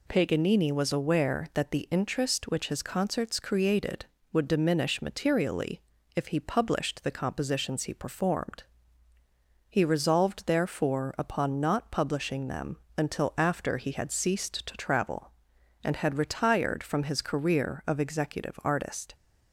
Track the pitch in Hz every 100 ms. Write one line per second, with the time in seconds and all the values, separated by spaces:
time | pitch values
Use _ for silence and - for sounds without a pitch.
0 | _ 190 170 156 165 220 151 143 143 143
1 | 139 170 135 139 160 - 143 147 - 175
2 | 208 - 254 - - 160 - 143 - 185
3 | 208 - 233 - - 196 190 208 - -
4 | - _ _ 160 143 156 160 170 127 -
5 | 151 - 285 269 135 85 - - _ _
6 | _ - - 151 - - 233 - - -
7 | - - 131 - 139 139 - 131 - -
8 | - - 185 139 - - - _ _ _
9 | _ - _ _ _ _ _ 202 160 156
10 | 147 165 190 - - 165 175 - 143 135
11 | 131 - 147 - 143 139 151 202 - -
12 | 143 147 - 135 131 78 - - _ -
13 | 151 - 143 - 165 175 135 127 139 135
14 | 123 - 180 196 - - - - - 131
15 | - - - _ _ _ _ _ 151 147
16 | 156 139 151 - 226 220 - - - 147
17 | 143 143 - 147 160 160 - 139 - 147
18 | 143 156 139 - - - - 143 - -
19 | - - _ _ _